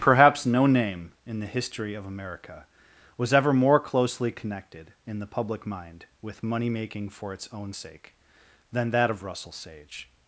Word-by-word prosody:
Perhaps 140 +1 +8
no 125 +3 +5
name 105 -11 +2 0.2
in 110 -2 -7
the - - -6
history 115 -1 -5
of 105 -2 -11
America 95 -3 -12 0.5
was 120 +3 +2
ever 140 +1 +6
more 135 +3 +7
closely 125 -3 -1
connected 95 -7 -11
in 110 -2 -8
the 100 - -9
public 110 0 -6
mind 85 -4 -11 0.2
with 110 -1 -12
money 115 +1 -2
making 110 -2 -6
for 100 0 -10
its 95 - -11
own 100 -2 -10
sake 100 - -13 0.6
than 120 -1 -2
that 120 -1 +3
of 100 -3 -6
Russell 95 -3 -10
Sage. 75 -2 -14
110 Hz, 170 wpm, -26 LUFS, 100-125 Hz, 0.6 s, Perhaps